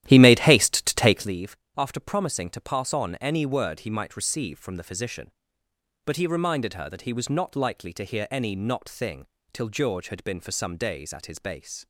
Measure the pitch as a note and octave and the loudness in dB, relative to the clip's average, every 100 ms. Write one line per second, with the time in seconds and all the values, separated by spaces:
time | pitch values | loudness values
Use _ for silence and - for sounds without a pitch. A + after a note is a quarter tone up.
0 | - C3 B2 A#2+ - B2 - - - - | 10 12 12 10 8 6 6 0 -2 4
1 | A#2+ F#2+ G2+ F2+ F#2+ - _ - C#3 - | 4 4 -2 -8 -10 -16 _ -6 -6 -6
2 | - G3+ F3 - F2 - - C3+ - D3+ | -6 -4 -4 -6 -8 -10 -6 -6 -4 -4
3 | G2 - C#3 D#3+ C#3+ C3+ F#2+ D#2+ A2 G#2+ | -4 -6 -2 -2 0 0 -2 -6 -6 -6
4 | G#2 - - D#3 G#2+ C#2+ - F2+ - F#2 | -6 -6 -6 -4 -6 -10 -10 -10 -10 -8
5 | A#2+ - - _ _ _ _ _ _ _ | -8 -8 -16 _ _ _ _ _ _ _
6 | - D3 F3 E3+ F3 D3+ A2 F#2 D2 F#2 | -6 -4 -2 0 0 -2 -4 -6 -10 -10
7 | - A#2+ A#2+ D3+ F#3 C#3+ B2+ - F2+ F2 | -6 -6 -2 -4 -2 -2 -4 -4 -12 -10
8 | G2+ A2 G#2 C3+ A2+ F#2+ G#2+ B2 - - | -6 -6 -4 -4 -4 -4 -4 -4 -8 -8
9 | A#2 C#2 C#2 _ _ - A2+ G#2+ C3+ F2+ | -8 -8 -18 _ _ -8 -6 -2 -2 -2
10 | - F#2+ - F2+ - - F#2+ E2+ A2+ D2+ | -6 -8 -6 -8 -6 -6 -6 -4 -6 -6
11 | D2+ C#2+ - D#2+ G2+ D#2 - - | -10 -14 -14 -10 -10 -10 -12 -16